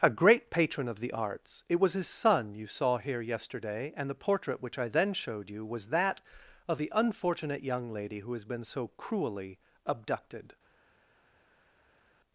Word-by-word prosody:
"A -, -, +11 dB
great 235 Hz, +6 st, +7 dB
patron 155 Hz, -5 st, +2 dB
of 115 Hz, -3 st, -5 dB
the 120 Hz, +2 st, -4 dB
arts... 105 Hz, -3 st, -5 dB
it 170 Hz, -, +4 dB
was 190 Hz, -2 st, +5 dB
his 190 Hz, -2 st, -1 dB
son 130 Hz, -, +4 dB
you 110 Hz, 0 st, -9 dB
saw 125 Hz, +2 st, +2 dB
here 125 Hz, -1 st, -3 dB
yesterday, 115 Hz, +2 st, -5 dB
and 140 Hz, -1 st, -3 dB
the 140 Hz, -, -3 dB
portrait 200 Hz, -1 st, 0 dB
which 125 Hz, +1 st, -7 dB
I 120 Hz, -2 st, 0 dB
then 195 Hz, -, +4 dB
showed 105 Hz, -, -4 dB
you 105 Hz, +1 st, -9 dB
was 110 Hz, -1 st, -6 dB
that 180 Hz, +5 st, +3 dB, 0.5 s
of 165 Hz, -3 st, 0 dB
the 150 Hz, +1 st, -2 dB
unfortunate 180 Hz, -10 st, +1 dB
young 125 Hz, -3 st, -3 dB
lady 105 Hz, -1 st, -6 dB
who 110 Hz, +4 st, -9 dB
has 115 Hz, -4 st, -5 dB
been 120 Hz, +1 st, -5 dB
so 120 Hz, +1 st, -4 dB
cruelly 100 Hz, -, -4 dB, 0.3 s
abducted." 110 Hz, -2 st, -4 dB
125 Hz, 170 wpm, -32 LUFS, 110-170 Hz, 0.5 s, A